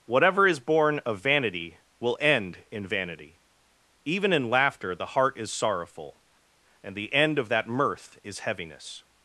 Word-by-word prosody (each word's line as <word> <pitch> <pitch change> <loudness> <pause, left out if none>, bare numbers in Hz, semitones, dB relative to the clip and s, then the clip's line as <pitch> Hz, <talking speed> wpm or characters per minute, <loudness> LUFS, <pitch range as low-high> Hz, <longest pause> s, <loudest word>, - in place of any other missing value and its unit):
Whatever 195 +5 +5
is 175 -6 +2
born 150 +3 +2
of 115 -7 -5
vanity 90 - 0 0.2
will 120 +1 -2
end 130 - +2
in 105 -3 -9
vanity. 85 -3 -6 0.7
"Even 200 +5 0
in 135 -8 +1
laughter 125 -8 +1
the - - -9
heart 135 -1 +2
is 110 -3 -8
sorrowful, - - -5 0.6
and 100 0 -14
the 105 +5 -8
end 150 +1 +4
of 110 - -1
that 110 0 0
mirth 130 +5 -3
is 100 -3 -11
heaviness." 85 -10 -9
120 Hz, 155 wpm, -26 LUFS, 95-150 Hz, 0.7 s, Whatever